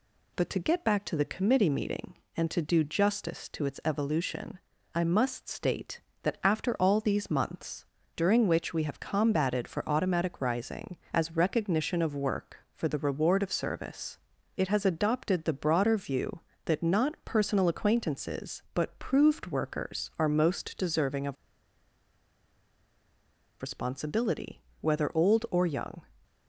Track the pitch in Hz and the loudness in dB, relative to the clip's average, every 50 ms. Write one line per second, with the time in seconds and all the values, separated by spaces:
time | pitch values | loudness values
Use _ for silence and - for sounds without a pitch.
0 | _ _ _ _ _ _ _ - 180 - - 185 175 - 359 349 - 220 208 202 | _ _ _ _ _ _ _ -2 -2 0 0 -2 2 2 0 2 2 0 0 0
1 | - - - 143 147 - - - 185 208 262 262 214 156 139 127 - - - - | 0 -2 0 0 0 -2 0 0 2 4 4 6 4 4 2 0 -2 -2 -4 -6
2 | - - - _ _ _ _ - 165 165 - 180 156 - 175 165 156 147 - - | -6 -12 -16 _ _ _ _ -2 -2 0 0 -2 0 4 4 2 2 2 2 2
3 | 202 208 202 - - - - - - - - - 147 139 - - _ 160 139 151 | 2 2 0 -2 -8 -8 -8 -8 -12 -14 -6 -4 -4 -4 -4 -2 _ -2 -2 0
4 | 143 139 151 160 175 - - - - - - - _ _ _ _ _ _ _ 170 | -2 0 0 0 -2 -2 -6 -8 -8 -10 -12 -16 _ _ _ _ _ _ _ 0
5 | 170 165 170 202 254 262 - - _ - - - - 135 127 - - - - - | 2 2 4 2 2 0 -2 -12 _ -12 -12 -2 -2 -2 -2 -2 -8 -12 -14 -16
6 | _ _ _ _ - 143 - - - 196 214 - - 254 226 - 180 190 202 214 | _ _ _ _ -2 -2 -2 0 -2 -2 -2 0 -2 -4 0 2 2 2 2 2
7 | 220 214 202 208 196 - 160 139 117 - - - - - - - - _ _ _ | 2 0 0 0 -2 0 0 0 0 -2 -6 -12 -12 -14 -14 -14 -18 _ _ _
8 | _ _ _ - 165 180 214 240 226 185 165 165 - - - 165 151 151 - - | _ _ _ 0 2 4 4 4 4 4 2 2 0 -2 -2 -2 -2 -2 -6 -8
9 | - - - 196 220 233 202 165 143 127 127 127 120 - - 143 - - 147 151 | -8 -4 0 2 2 2 4 2 2 2 0 -2 -4 -4 -6 -6 -2 0 0 0
10 | 180 185 180 175 170 180 - - - 123 120 120 117 - - 53 50 - - _ | 2 2 0 0 0 -2 -4 -4 -2 -2 -2 -4 -6 -8 -8 -10 -8 -10 -12 _
11 | _ - - - 160 - 160 165 170 196 - 240 208 - 170 156 151 - - 170 | _ -2 0 0 0 0 2 2 2 2 2 0 0 2 0 0 0 0 0 0
12 | 165 156 143 143 139 135 80 67 - _ - - _ _ _ - - 151 147 143 | 0 0 0 -2 -2 -2 -2 -2 -6 _ -20 -20 _ _ _ -4 -2 -2 -2 0
13 | 151 143 135 147 156 165 185 196 196 - - - - - 76 - - - - - | 0 0 0 2 2 4 4 2 0 -2 -4 -4 -4 -4 -4 -6 -8 -12 -10 -12
14 | - - - _ _ _ _ _ _ _ _ - 190 180 202 214 - 196 165 - | -12 -14 -14 _ _ _ _ _ _ _ _ -2 0 2 2 2 2 2 0 2
15 | 208 208 247 - - - 190 170 - - 139 135 - 151 160 180 202 220 226 202 | 0 0 0 -2 0 -2 -2 0 0 -2 -2 0 2 2 4 4 4 2 2 0
16 | - - 135 123 90 - - 165 _ _ _ _ _ - 160 - 170 165 180 208 | 0 -2 -2 -2 -2 -4 -6 -10 _ _ _ _ _ -2 0 2 2 2 2 2
17 | 247 302 - _ _ - - 220 208 - - 196 185 175 165 - - 208 226 240 | 2 0 -2 _ _ 0 0 0 2 2 2 2 2 2 0 2 2 2 2 2
18 | - 160 139 - - - 78 - - - - - _ - _ 170 165 - - - | 0 -2 -4 -4 -6 -6 -6 -6 -6 -10 -12 -14 _ -4 _ -2 -2 -2 -4 -12
19 | - - - 277 294 302 294 - - 175 160 135 135 - - - - - - - | -4 0 4 6 6 4 4 2 -6 -4 -2 -2 -2 -2 -4 -6 -6 -4 -6 -10
20 | - - _ - 160 151 151 151 151 170 185 - - - - - 190 170 - 165 | -10 -10 _ 0 2 2 4 4 4 4 2 0 -8 -10 -4 -4 -4 -2 0 0
21 | 147 135 143 139 139 143 135 _ _ _ _ _ _ _ _ _ _ _ _ _ | 0 0 -2 -2 -4 -4 -6 _ _ _ _ _ _ _ _ _ _ _ _ _
22 | _ _ _ _ _ _ _ _ _ _ _ _ _ _ _ _ _ _ _ _ | _ _ _ _ _ _ _ _ _ _ _ _ _ _ _ _ _ _ _ _
23 | _ _ _ _ _ _ _ _ _ _ _ _ - - - - 120 127 131 - | _ _ _ _ _ _ _ _ _ _ _ _ -10 -10 -6 -4 -4 -4 -4 -4
24 | - 151 151 220 247 226 156 - - - - - _ - _ _ - 156 151 151 | -6 -2 -2 -2 0 0 -2 -2 -4 -12 -14 -18 _ -20 _ _ 0 0 0 2
25 | 151 - - 160 165 196 220 226 - - - 175 180 170 147 123 - - - 165 | 0 0 2 2 4 4 4 4 2 0 0 2 2 2 0 -2 -4 -6 -10 -14
26 | - - - - _ _ _ _ _ | -16 -20 -20 -20 _ _ _ _ _